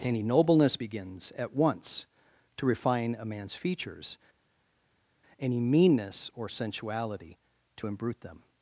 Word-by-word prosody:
Any 120 -4 -1
nobleness 150 +3 +6
begins 95 -6 -7
at - - -5
once - - 0 0.5
to - - -6
refine 120 -1 +1
a 110 - -11
man's 105 -2 -7
features, 180 +1 -6 1.2
any 125 -2 -1
meanness 125 - +4
or 115 -4 -8
sensuality 105 -4 -6 0.4
to 110 - -7
imbrute 115 +3 -5
them. - - -18
115 Hz, 120 wpm, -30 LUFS, 105-125 Hz, 1.2 s, nobleness